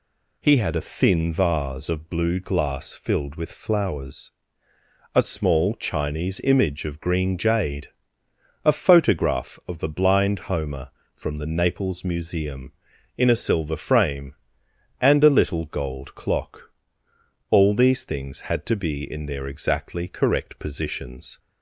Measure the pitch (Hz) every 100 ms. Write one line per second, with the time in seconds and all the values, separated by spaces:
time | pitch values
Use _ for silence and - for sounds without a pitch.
0 | _ _ _ _ 147 139 95 80 - -
1 | 120 87 82 82 90 78 69 67 - 80
2 | 80 82 87 92 - 92 73 67 - -
3 | - 92 71 76 82 - - 104 98 73
4 | 67 - - _ _ _ _ _ _ _
5 | _ - - - 98 82 90 113 - 78
6 | 73 76 90 - - 135 82 71 78 71
7 | 90 90 92 92 110 113 78 71 - _
8 | _ _ _ _ _ _ - - - 175
9 | - 87 80 65 - - - 82 80 76
10 | 92 98 98 101 - 87 78 71 65 _
11 | _ _ 80 76 76 82 87 - 95 90
12 | 92 87 80 85 76 67 65 _ _ _
13 | _ - 120 117 - 85 76 78 - 120
14 | 82 69 69 - _ _ _ _ _ _
15 | 131 147 151 135 90 85 80 - 69 67
16 | 69 - - 80 - - - _ _ _
17 | _ _ _ _ _ 104 98 104 127 131
18 | - 71 67 65 - 80 - 107 90 71
19 | 71 76 73 69 69 69 - 73 - 87
20 | 87 - 131 73 - - 78 - 78 -
21 | 62 65 - - _ _